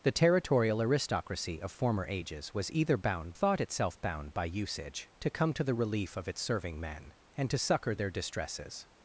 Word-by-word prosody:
The 135 - +5
territorial 135 -11 +5
aristocracy 115 - 0
of 95 - -6
former 110 -7 0
ages 85 -5 -6
was 100 -3 -2
either 160 -1 +4
bound 85 -3 -2
thought 200 - +3
itself - - -1
bound 75 -1 -4
by 100 - -1
usage, 95 +4 -5
to - - 0
come 160 -1 +2
to - - 0
the 130 - +2
relief 110 -6 -1
of - - -6
its - - -4
serving 80 -3 -2
men, 75 -2 -9 0.2
and 135 -2 0
to 140 - +2
succor 115 -1 +2
their 100 -1 -2
distresses. - - -5
105 Hz, 185 wpm, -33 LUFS, 85-130 Hz, 0.2 s, The